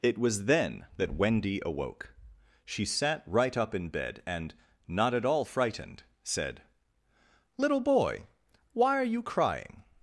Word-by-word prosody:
It 120 - +3
was 110 -4 +1
then - - +2
that - - -1
Wendy 100 -1 +1
awoke. - - -6 0.5
She 105 - -3
sat 145 +10 +1
right 125 +2 +2
up 110 -2 -1
in 85 -3 -4
bed, - - -5
and, 85 -3 -6 0.3
not 90 +9 +2
at 120 0 +1
all 145 0 +3
frightened, 115 0 -3 0.2
said: - - -3 1.0
"Little 280 0 +3
boy, 265 -1 +3 0.5
why 260 +2 +4
are 260 -2 +2
you 235 +1 -1
crying?" - - -1
120 Hz, 145 wpm, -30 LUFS, -, 1.0 s, why